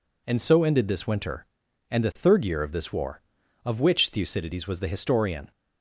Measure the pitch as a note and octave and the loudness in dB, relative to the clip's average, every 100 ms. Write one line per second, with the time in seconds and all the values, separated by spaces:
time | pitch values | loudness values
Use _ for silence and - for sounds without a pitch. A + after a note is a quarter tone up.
0 | _ _ - A#2+ - E3 D#3 C#3 G2+ F#2 | _ _ -4 -2 4 4 6 2 2 -2
1 | - G#2 - C2+ _ _ _ _ _ A#2 | -2 -4 -4 -8 _ _ _ _ _ -2
2 | A2 - F3 G3+ G#2 D#2 D2+ E2 - F#2 | -2 2 4 4 2 -2 -2 -4 -4 -4
3 | C#2 - _ _ _ _ A#2+ A2+ D3+ - | -6 -8 _ _ _ _ -6 0 2 2
4 | - A2 F2 G2+ E2 F2+ E2+ F2 F2+ F#2+ | 0 -2 -2 -2 -4 -6 -6 -4 -4 -2
5 | - A#2+ G#2 D2+ D2 _ _ _ | 0 0 0 -4 -12 _ _ _